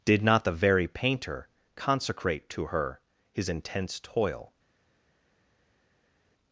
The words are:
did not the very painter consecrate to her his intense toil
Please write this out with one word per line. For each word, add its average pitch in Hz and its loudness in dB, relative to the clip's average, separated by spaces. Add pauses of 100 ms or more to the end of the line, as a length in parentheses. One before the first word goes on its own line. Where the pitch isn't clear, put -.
did 107 4
not 113 6
the 95 0
very 92 4
painter 127 -4 (280)
consecrate - -2
to 80 -6
her 71 -4 (320)
his 95 -4
intense 87 -6
toil - -4 (2000)